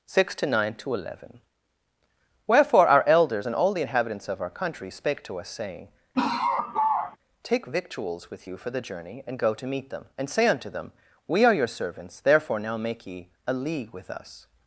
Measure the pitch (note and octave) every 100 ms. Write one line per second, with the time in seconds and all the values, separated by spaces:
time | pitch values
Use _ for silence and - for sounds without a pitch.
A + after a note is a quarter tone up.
0 | _ - F#3+ - D#3+ A2+ G#2+ G#2+ C#3+ A2+
1 | E2 - - - _ _ _ _ _ _
2 | _ _ _ _ - A#3+ C#4 G#3+ E3+ C#3
3 | C3+ E3 D3+ G#2+ A2+ - F3+ F#3 B2+ B2
4 | A#2 G2+ - F#2+ F2+ - F3 - F#2+ -
5 | D3 C#3+ - F#2 F2 - G2+ E2+ F2+ _
6 | _ - - - - A#4 A#4 - A5 -
7 | - - _ _ - A#3+ F3+ D#3+ F3 -
8 | G2 E2+ - F#2+ - F2+ B2 B2+ A2+ F2+
9 | E2+ A#2+ B2 B2+ A#2 G#2+ C3 C3+ C3 E2+
10 | - - C3+ - A3+ C#3 G#2 E2+ F2 _
11 | _ _ - E3+ A#3+ F#3+ A#2+ - F2+ F2
12 | F2 - C3+ D#3 - A2 G#2+ A2+ A2+ A#2
13 | G2+ F2+ F2 _ - B2+ C#3 D#3+ A2+ A2+
14 | - - - - _ _